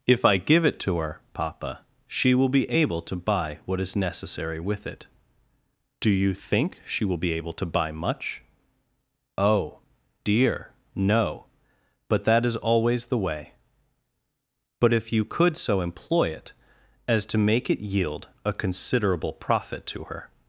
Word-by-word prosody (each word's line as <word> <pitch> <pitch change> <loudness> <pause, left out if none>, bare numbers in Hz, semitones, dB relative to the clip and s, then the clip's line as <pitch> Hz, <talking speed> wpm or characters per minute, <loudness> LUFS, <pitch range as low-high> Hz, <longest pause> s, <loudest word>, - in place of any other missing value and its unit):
"If 125 -1 +5
I 100 - +7
give 155 - +4
it - - +2
to 90 -3 0
her, 80 -1 -5
papa, - - -6 0.3
she 130 - +3
will 130 +1 +4
be 135 0 +2
able 150 - +2
to 95 - -6
buy 90 -5 -2
what 95 0 -2
is 95 0 -1
necessary 85 -4 -1
with 105 +5 -4
it." - - -11 0.9
"Do - - +3
you 95 -1 +3
think 105 - -1
she 110 - -1
will 90 -4 -1
be 85 0 0
able 80 0 -5
to 95 - -4
buy 80 -2 -1
much?" 80 +3 -4 0.9
"Oh! 100 0 +2 0.4
dear, 115 +4 +1 0.2
no; 100 -2 +1 0.6
but - - +1
that 115 +2 +4
is 120 -1 0
always 115 +1 +2
the 120 -4 -1
way." 75 -5 -5 1.3
"But 120 -1 +5
if 115 0 -1
you 110 -1 +3
could 170 +9 +2
so 100 - +1
employ 90 - 0
it 80 - -11 0.5
as 110 -3 +3
to 110 - 0
make 110 +3 +2
it - - +1
yield 95 -7 -3 0.2
a 105 - +1
considerable 95 -1 +1
profit - - -2
to - - -5
her? - - -11
105 Hz, 160 wpm, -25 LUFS, 90-115 Hz, 1.3 s, I